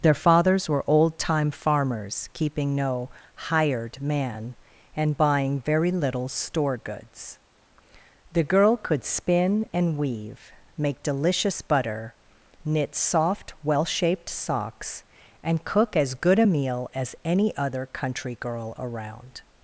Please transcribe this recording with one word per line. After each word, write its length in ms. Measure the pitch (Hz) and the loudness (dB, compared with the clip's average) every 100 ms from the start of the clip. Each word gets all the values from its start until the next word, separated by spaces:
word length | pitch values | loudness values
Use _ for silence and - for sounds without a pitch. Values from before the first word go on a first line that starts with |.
Their 140 | 160 | 4
fathers 520 | 147 170 165 175 190 - | 4 6 6 6 2 0
were 160 | 143 - | -2 2
old 320 | 151 160 160 | 4 4 0
time 320 | - 156 151 | -2 0 0
farmers, 760 | - 156 147 135 113 101 - - | 0 0 2 2 -2 -6 -10 -12
keeping 400 | - 151 151 143 | -4 -2 -2 -2
no 380 | 139 139 127 127 - - | 0 -2 -2 -6 -12 -20
"hired 640 | - - 160 156 123 117 131 | -14 -2 0 2 0 -4 -6
man" 540 | 143 147 131 107 113 123 - - _ | -2 0 -2 -6 -10 -12 -20 -20 _
and 200 | - 151 | -2 -2
buying 460 | 147 151 143 135 139 | 2 2 2 0 -2
very 300 | 156 156 175 | 0 2 2
little 360 | 180 143 123 127 | 0 -2 -2 -6
"store 500 | - - 160 143 123 | -6 -4 -2 -2 -2
goods." 600 | - 101 - - - - _ _ _ _ _ - - _ - | -6 -12 -14 -18 -18 -20 _ _ _ _ _ -20 -20 _ -4
The 100 | 170 | -2
girl 340 | 147 190 202 240 | 2 4 6 4
could 280 | - 147 | 0 -2
spin 600 | - - - 175 185 208 220 | -2 -4 0 2 2 0 0
and 260 | 170 170 147 | 0 0 0
weave, 560 | 143 113 107 110 - - - | -2 -2 -8 -14 -20 -20 -16
make 280 | - 147 139 | -4 -2 -2
delicious 580 | - 139 160 185 202 - | -4 0 0 2 -2 -4
butter, 540 | - 143 120 110 113 _ _ _ _ - | 0 0 0 -6 -10 _ _ _ _ -10
knit 300 | 151 156 143 | -2 0 -2
soft, 580 | - - 165 160 202 - - | -4 0 2 2 -2 -8 -8
well 220 | 147 147 | 0 0
shaped 440 | - - 170 180 - | 0 0 0 0 -6
socks, 760 | - - 127 104 - - - _ - - _ | -10 -4 -4 -4 -10 -14 -14 _ -20 -20 _
and 200 | 165 165 | -2 -2
cook 320 | - 208 233 | 2 2 2
as 200 | 165 139 | 2 0
good 240 | 127 170 196 | 0 2 4
a 80 | 220 | 4
meal 440 | 156 131 123 127 | 2 0 -4 -4
as 200 | 131 127 - 165 | -6 -6 -6 0
any 280 | 185 208 - | 2 2 0
other 280 | 139 127 131 | -4 -4 -8
country 500 | - 131 131 127 120 | -6 -4 -4 -8 -6
girl 400 | 123 117 113 - | -6 -6 -8 -8
around. 640 | 127 117 107 110 123 - - _ | -8 -6 -8 -12 -16 -20 -20 _